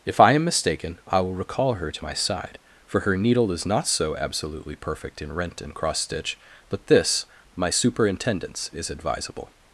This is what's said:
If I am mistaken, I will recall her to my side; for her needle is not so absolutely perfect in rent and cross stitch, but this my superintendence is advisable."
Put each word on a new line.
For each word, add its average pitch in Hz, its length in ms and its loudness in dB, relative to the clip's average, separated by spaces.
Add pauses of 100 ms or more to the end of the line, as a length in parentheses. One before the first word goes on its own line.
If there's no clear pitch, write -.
If - 160 -4
I 113 120 10
am 151 120 4
mistaken, 85 640 -2
I 95 140 2
will 92 140 -2
recall 120 400 -2
her 80 160 -4
to - 160 -10
my 76 100 -6
side; - 460 -4 (260)
for 101 160 0
her 95 160 2
needle 117 340 4
is 85 140 -2
not 104 220 0
so 78 280 0
absolutely 76 600 -6
perfect - 460 -8
in 73 120 -8
rent 85 280 -6
and 76 120 -12
cross - 280 -2
stitch, - 380 -6 (300)
but - 180 -6
this - 380 4 (300)
my 90 160 0
superintendence 104 1040 0
is - 180 -6
advisable." - 600 -6 (240)